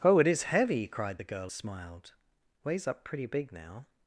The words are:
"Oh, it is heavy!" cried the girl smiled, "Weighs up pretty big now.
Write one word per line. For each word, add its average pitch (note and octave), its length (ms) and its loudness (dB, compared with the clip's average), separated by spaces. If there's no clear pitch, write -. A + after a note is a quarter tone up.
"Oh, F#3 160 10
it D3+ 80 8
is E3+ 160 2
heavy!" E3+ 440 2
cried G2+ 320 -6
the A2 60 -12
girl F#2+ 280 -8
smiled, F2 600 -12
"Weighs F3 240 -4
up - 160 -6
pretty C3+ 240 -8
big C#3 240 -4
now. F2+ 360 -14